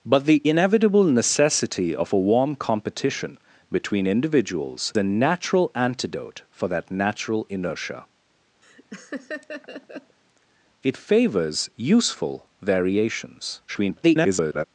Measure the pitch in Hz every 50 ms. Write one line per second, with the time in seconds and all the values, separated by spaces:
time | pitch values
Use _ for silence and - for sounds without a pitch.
0 | _ 113 123 139 139 151 156 143 - 147 156 165 180 196 208 220 220 214 190 208
1 | 196 165 131 117 110 - - - 147 151 - - 127 - - - 92 85 73 64
2 | 85 - - 98 92 101 110 123 131 147 147 - - - 113 107 - 104 - -
3 | - 139 - - - - 143 _ _ _ _ _ _ _ - 92 - - 104 101
4 | 95 95 98 120 139 160 156 139 104 - 92 80 71 67 64 - - - - 107
5 | 98 98 101 107 127 151 175 175 - - - 185 180 - _ 123 123 123 123 -
6 | - 87 - - 62 - _ - _ _ _ - 104 90 90 82 - _ 95 95
7 | 98 104 107 - - - 110 110 104 _ 101 95 90 85 73 - - - - 62
8 | - _ _ _ _ _ _ _ _ _ _ _ _ _ _ - _ _ 220 -
9 | - _ 302 262 - _ 311 294 _ _ 311 285 - - - 269 _ _ - 311
10 | _ _ _ _ _ _ _ _ _ _ _ _ _ _ _ _ - 135 123 -
11 | - - 208 226 254 202 117 90 82 78 78 - - - _ - 113 143 214 240
12 | 226 - - - 85 71 67 - _ _ _ _ 92 98 95 92 90 92 98 104
13 | 110 113 - - - 64 - - - - - - _ - - - 101 98 87 _
14 | - 165 160 156 165 190 92 92 - 76 - - - _